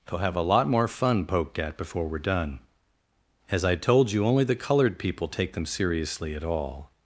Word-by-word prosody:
"They'll 85 - -5
have 95 -2 -1
a 90 - +1
lot 85 +4 +4
more 115 -2 +3
fun 115 -4 0
poked - - -2
at - - -5
before 85 -2 -5
we're 80 0 -5
done. 80 -5 -2 0.9
As 95 -2 0
I 90 -1 +3
told 125 +6 +4
you 105 0 +1
only 130 +4 +4
the 130 -1 +1
colored 135 0 +2
people - - -4
take - - -4
them 80 - -5
seriously 80 -3 -3
at 75 - -9
all." 75 -4 -5
90 Hz, 205 wpm, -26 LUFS, 80-115 Hz, 0.9 s, lot